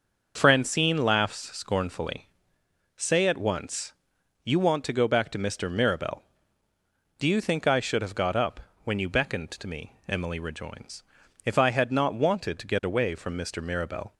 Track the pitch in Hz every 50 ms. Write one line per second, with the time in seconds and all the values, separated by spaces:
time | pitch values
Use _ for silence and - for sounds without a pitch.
0 | _ _ _ _ _ _ _ - - 139 135 131 123 - - 160 160 160 165 156
1 | 127 110 107 107 107 101 - - - - - - - - 101 95 92 87 - -
2 | 82 - - - - _ _ _ _ _ _ _ _ _ _ _ _ _ _ -
3 | - - 160 170 190 190 170 - 101 110 92 80 - - - - - - _ _
4 | _ _ _ _ _ _ _ _ _ 113 131 180 185 170 156 147 135 - 120 127
5 | 120 117 123 117 110 - - 101 98 101 - - 101 90 87 101 123 113 90 80
6 | - - - - _ _ _ _ _ _ _ _ _ _ _ _ _ _ _ _
7 | _ _ _ _ 135 151 196 214 - - 170 156 - 151 135 131 - - - 113
8 | 104 92 98 - 95 90 95 113 120 90 - - - _ _ _ _ 113 107 101
9 | 95 87 90 123 139 - - 90 80 - - - - 95 85 73 82 - _ _
10 | _ - 98 92 87 85 85 82 82 82 78 - 85 82 - - - - - -
11 | _ _ _ _ - _ _ - _ 117 - 143 131 127 120 135 123 117 131 135
12 | 143 135 101 113 139 170 202 190 - - 82 - - 98 101 98 - 90 95 123
13 | 123 95 85 - - 90 87 87 85 - - 85 82 85 87 87 85 80 - -
14 | - - _